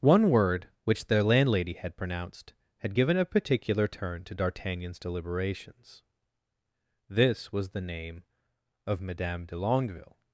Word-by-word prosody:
One 185 Hz, +9 st, +8 dB
word 95 Hz, -, +4 dB, 0.2 s
which 110 Hz, 0 st, +1 dB
their 105 Hz, -2 st, +4 dB
landlady 110 Hz, -6 st, +4 dB
had 90 Hz, -1 st, -9 dB
pronounced 90 Hz, -1 st, -8 dB, 0.2 s
had 100 Hz, -, -5 dB
given 130 Hz, +9 st, +4 dB
a 185 Hz, -, +3 dB
particular 120 Hz, -, +1 dB
turn 90 Hz, -4 st, -7 dB
to -, -, -12 dB
D'Artagnan's 90 Hz, -2 st, -4 dB
deliberations; 90 Hz, +2 st, -6 dB, 1.1 s
this 120 Hz, +2 st, +3 dB
was 100 Hz, -2 st, -3 dB
the 100 Hz, 0 st, -6 dB
name 85 Hz, 0 st, -9 dB, 0.6 s
of 100 Hz, -2 st, -2 dB
Madame 85 Hz, -1 st, -5 dB
de 85 Hz, 0 st, -10 dB
Longueville. 115 Hz, -2 st, -1 dB
95 Hz, 135 wpm, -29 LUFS, 90-115 Hz, 1.1 s, One